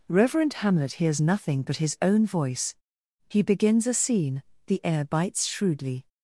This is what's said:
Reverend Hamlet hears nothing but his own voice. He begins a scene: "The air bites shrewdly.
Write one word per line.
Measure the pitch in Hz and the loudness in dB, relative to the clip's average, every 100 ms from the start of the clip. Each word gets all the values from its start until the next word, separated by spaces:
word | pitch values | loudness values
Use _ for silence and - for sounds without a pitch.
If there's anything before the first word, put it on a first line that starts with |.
| - | 0
Reverend | 175 247 320 311 | 2 4 2 0
Hamlet | - 208 175 135 | 0 0 2 0
hears | - 165 147 | -2 0 2
nothing | 156 202 - 135 | 0 0 -2 -4
but | 135 143 | -4 -4
his | 156 - | -4 0
own | 175 214 214 | 2 2 2
voice. | 180 135 127 - - _ _ _ _ _ | 0 -2 -4 -8 -10 _ _ _ _ _
He | 208 | 0
begins | 202 196 214 226 233 | 2 2 4 2 0
a | |
scene: | 240 - 220 143 135 - - - | -2 0 0 0 -4 -10 -20 -4
"The | 190 | -2
air | 175 156 | 0 -2
bites | 147 160 190 - - | 0 -2 -2 -4 -6
shrewdly. | - 196 147 131 131 _ _ | -2 -2 -2 -4 -8 _ _